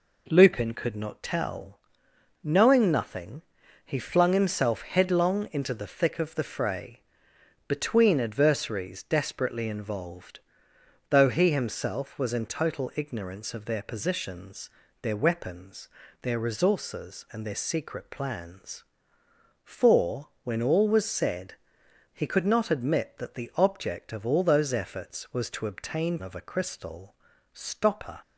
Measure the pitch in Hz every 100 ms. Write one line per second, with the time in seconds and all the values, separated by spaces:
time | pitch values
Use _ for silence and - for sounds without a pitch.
0 | _ _ - 160 190 - 113 113 120 104
1 | 107 - - 170 58 90 98 - _ _
2 | _ _ _ _ 151 170 233 269 208 135
3 | - 95 90 139 _ _ _ _ _ 135
4 | - 170 175 190 190 - 127 110 - 180
5 | 185 175 175 202 208 147 135 110 104 -
6 | 165 - 156 - 147 - 113 95 98 117
7 | _ _ _ _ _ _ _ 143 - 226
8 | 226 147 117 107 151 143 - 104 92 95
9 | - 151 - - 131 117 113 104 104 101
10 | 87 90 - - _ _ _ _ _ _
11 | _ 139 135 113 180 143 117 - 113 104
12 | 139 - 123 117 110 - 160 - 127 -
13 | 147 113 92 98 107 113 107 110 - 110
14 | 135 180 - 90 92 101 - _ _ _
15 | 113 104 147 170 - 87 92 - - -
16 | - _ 123 117 117 107 185 208 - 92
17 | 90 - - 110 107 101 - 160 - -
18 | - - 135 101 85 95 - - _ _
19 | _ _ _ _ _ _ - - 240 156
20 | 85 117 147 _ - 117 120 175 214 214
21 | - - 131 90 92 - _ _ _ _
22 | _ - 143 190 175 233 - 143 123 156
23 | 98 - 120 - 120 - 196 196 104 87
24 | - 110 110 156 175 151 147 120 92 95
25 | - - - 127 117 - 107 92 - 160
26 | 165 170 92 85 - - - - 85 82
27 | 98 _ _ _ _ - - - 214 202
28 | - 82 _